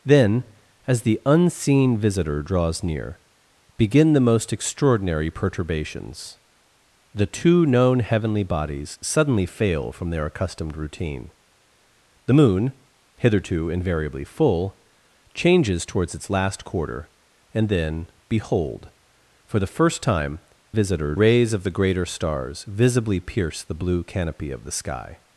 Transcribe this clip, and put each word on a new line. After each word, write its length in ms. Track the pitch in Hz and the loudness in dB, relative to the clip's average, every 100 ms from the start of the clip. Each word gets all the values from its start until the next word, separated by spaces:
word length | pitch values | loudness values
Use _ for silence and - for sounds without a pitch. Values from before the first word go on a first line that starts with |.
Then, 420 | 131 143 104 117 - - _ _ - | 6 6 6 2 -2 -20 _ _ -2
as 160 | 120 | 0
the 180 | 117 107 | 2 0
unseen 720 | 139 160 175 - - 139 131 113 | 4 4 4 0 0 2 2 2
visitor 440 | 107 95 76 73 | 0 0 -2 -4
draws 420 | 76 92 85 82 | -2 0 0 -2
near, 360 | 87 73 57 - _ _ _ _ _ - | -4 -4 -8 -14 _ _ _ _ _ -2
begin 360 | 110 139 160 | 4 6 6
the 60 | 147 | 6
most 320 | 120 113 - | 4 2 0
extraordinary 800 | 110 - - 143 113 95 78 80 | -6 -6 0 2 2 0 -2 -2
perturbations. 1080 | - 98 - 82 80 76 - 50 - - - _ _ _ _ _ _ _ | -4 -4 -4 -4 -4 -6 -10 -14 -16 -18 -20 _ _ _ _ _ _ _
The 140 | 101 101 | -4 -4
two 380 | - 170 175 | 2 4 4
known 340 | 160 123 127 127 | 4 4 4 2
heavenly 440 | 110 113 110 107 | 0 -2 0 -2
bodies 540 | 95 82 76 71 73 - | -2 -2 -4 -6 -10 -10
suddenly 440 | - 156 143 110 | -2 0 2 2
fail 460 | 90 - 104 80 62 | 0 -2 0 0 -4
from 180 | - 87 | -6 -6
their 160 | 82 | -4
accustomed 500 | 76 - 92 - 80 | -4 -4 -8 -6 -10
routine. 560 | 76 76 - 82 67 57 _ _ _ _ _ _ _ _ _ | -8 -10 -8 -8 -8 -12 _ _ _ _ _ _ _ _ _
The 80 | - | 4
moon, 420 | 139 135 92 127 - _ _ _ _ | 6 6 4 0 -6 _ _ _ _
hitherto 520 | 120 104 - 85 82 | 2 2 0 -4 -2
invariably 560 | 87 90 82 76 69 | -2 -2 -2 -4 -6
full, 520 | 71 - 151 85 95 - _ _ _ _ _ | -12 0 0 2 -2 -8 _ _ _ _ _
changes 500 | - 170 180 113 87 | -2 2 4 4 -2
towards 300 | - 104 87 | -2 -2 -2
its 140 | 80 - | -6 -4
last 360 | 98 95 - | -2 -2 -4
quarter 460 | - 95 71 60 82 _ _ _ _ | -8 -6 -6 -8 -14 _ _ _ _
and 140 | 113 110 | -4 0
then, 380 | 92 80 80 87 _ _ | 0 0 -4 -10 _ _
behold! 640 | 113 - 110 71 52 - _ _ _ _ _ _ | -4 -2 -2 -2 -8 -16 _ _ _ _ _ _
for 120 | 110 | -4
the 80 | 95 | -2
first 360 | - 165 - | 0 0 0
time 360 | - 87 71 78 _ _ _ | -2 -2 -2 -8 _ _ _
visitor 440 | 107 98 87 73 | -2 -2 -2 -2
rays 360 | 76 110 120 120 | 2 4 4 2
of 120 | 107 | 0
the 80 | 95 | -4
greater 340 | 87 95 92 | 0 0 0
stars 580 | 87 - 85 73 64 76 | -4 -4 -4 -4 -6 -12
visibly 540 | - 101 123 123 110 92 | -12 0 2 2 0 -2
pierce 440 | - - 82 - | -2 -4 -4 -6
the 100 | - | -12
blue 300 | 78 90 90 | -6 -2 -2
canopy 480 | 85 95 82 - 76 | -2 -6 -6 -6 -10
of 140 | 64 | -10
the 60 | 55 | -8
sky. 460 | - - 65 52 - _ | -8 -8 -10 -12 -20 _